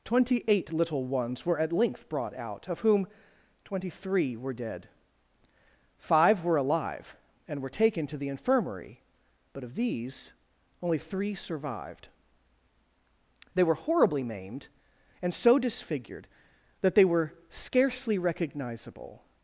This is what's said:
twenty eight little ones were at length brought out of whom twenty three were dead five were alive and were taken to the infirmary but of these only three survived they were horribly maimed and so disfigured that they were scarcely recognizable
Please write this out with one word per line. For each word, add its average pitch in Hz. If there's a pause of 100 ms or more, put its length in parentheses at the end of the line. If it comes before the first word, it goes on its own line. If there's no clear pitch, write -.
twenty 247
eight 202
little 156
ones 127
were 165
at 160
length 180
brought 123
out 113
of 175
whom 202 (580)
twenty 185
three 175
were 127
dead 110 (1080)
five 170
were 170
alive 135 (320)
and 143
were 135
taken 196
to 147
the 139
infirmary 135 (500)
but 131
of 123
these 131 (500)
only 170
three 196
survived 120 (1500)
they 175
were 160
horribly 180
maimed 107 (540)
and 180
so 240
disfigured 143 (540)
that 185
they 190
were 170 (160)
scarcely -
recognizable 135 (200)